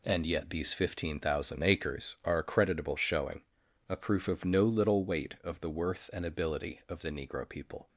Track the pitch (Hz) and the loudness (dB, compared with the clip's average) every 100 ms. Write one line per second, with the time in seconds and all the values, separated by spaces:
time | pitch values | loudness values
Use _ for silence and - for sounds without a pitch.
0 | - 92 80 80 - 82 73 - 90 - | 2 0 2 -2 -2 0 0 2 0 0
1 | 80 73 80 73 71 - 87 98 - 67 | -4 -2 0 0 -2 0 4 4 2 -4
2 | - - - 85 - - 101 78 76 69 | -8 -6 0 0 2 2 4 0 -2 -2
3 | - 80 67 - _ _ _ _ - 95 | 0 0 -2 -8 _ _ _ _ -8 -6
4 | - 98 - 87 92 95 110 110 104 101 | 0 0 2 0 4 6 6 4 4 4
5 | 95 82 - - 85 82 82 78 87 92 | 2 -2 -4 -8 -10 -6 -6 -2 -2 -2
6 | - 92 85 82 80 76 85 - - 85 | -8 -6 -6 -2 -2 -2 -6 -10 -10 -6
7 | 82 73 67 67 60 - - - - | -6 -6 -6 -8 -6 -10 -10 -14 -14